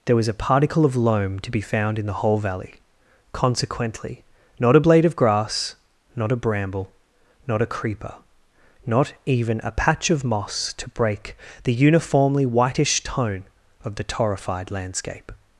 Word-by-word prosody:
There 120 - +4
was 115 -1 +2
a 115 - -1
particle 145 - +3
of 130 -3 +1
loam 105 -5 +1
to 120 - -10
be 115 -3 -1
found 110 +2 -2
in 105 - -5
the 105 - -4
whole 105 +2 +1
valley, 95 -3 -6 0.6
consequently 115 - -3 0.3
not 120 +1 +5
a 155 - +10
blade 165 +1 +7
of 170 -3 +2
grass, 105 -4 +1 0.4
not 110 0 -3
a - - +3
bramble, 100 -5 -4 0.5
not 110 - -1
a - - +3
creeper, 110 -3 -7 0.7
not 135 +5 +1
even 115 -5 0
a 115 - -5
patch 160 - +1
of 160 -6 +1
moss 105 -6 -2
to - - -9
break 105 -3 -3 0.3
the 125 - +1
uniformly 140 0 +4
whitish 125 +4 +2
tone 100 -8 -4 0.4
of 105 -2 -9
the 105 - -6
torrified 95 -4 -4
landscape. 95 -2 -8
115 Hz, 160 wpm, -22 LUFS, 105-130 Hz, 0.7 s, a